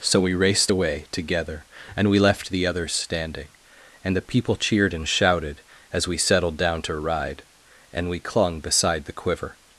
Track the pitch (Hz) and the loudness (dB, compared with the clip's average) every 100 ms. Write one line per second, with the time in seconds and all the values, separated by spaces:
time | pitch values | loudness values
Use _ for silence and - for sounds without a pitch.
0 | - 101 92 90 95 101 - 95 85 73 | 2 2 2 4 4 4 2 2 0 -2
1 | - - 80 87 78 78 - - - - | -6 -8 -2 -2 -4 -10 -14 -20 -10 0
2 | 101 101 101 101 - 92 90 87 82 - | 4 6 4 2 -2 0 0 -2 -4 -4
3 | - 85 80 76 73 _ _ - - - | -4 -4 -4 -8 -14 _ _ -20 -20 -8
4 | 95 90 - 127 - 101 - 107 98 82 | -2 -2 0 0 0 -2 2 4 2 0
5 | 80 - 95 87 78 71 _ - - 85 | -4 2 4 2 -2 -10 _ -20 -6 -4
6 | 92 82 - 95 87 78 87 82 - 78 | -2 -2 2 2 2 0 -2 -2 -6 -6
7 | 78 80 69 69 - _ _ - _ - | -2 -2 -4 -8 -16 _ _ -20 _ -6
8 | 87 87 - 117 90 80 73 - 92 80 | -4 -4 -2 0 2 0 -2 0 0 -2
9 | 71 - 90 82 71 - _ | -6 -6 -4 -4 -6 -14 _